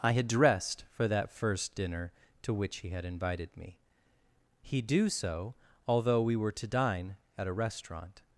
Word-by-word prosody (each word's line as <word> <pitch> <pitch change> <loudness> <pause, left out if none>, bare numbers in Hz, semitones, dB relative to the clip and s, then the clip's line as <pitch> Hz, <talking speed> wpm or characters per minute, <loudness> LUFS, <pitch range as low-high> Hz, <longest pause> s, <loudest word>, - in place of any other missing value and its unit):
I 115 0 +5
had 125 0 +2
dressed 115 -4 +5
for 115 - 0
that 105 -1 +1
first 105 -5 -2
dinner 85 -3 -4 0.3
to - - -2
which 100 -2 -2
he 95 - -9
had 90 0 -6
invited 90 -1 -4
me. 90 -2 -15 0.8
He 135 - -2
do 170 - +4
so, 90 - -3 0.3
although 120 -1 +4
we 115 0 +2
were 110 -1 0
to 115 - -7
dine 100 -6 0 0.2
at 95 0 -4
a 90 - -2
restaurant. 100 -5 -5
105 Hz, 170 wpm, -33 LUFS, 90-115 Hz, 0.8 s, I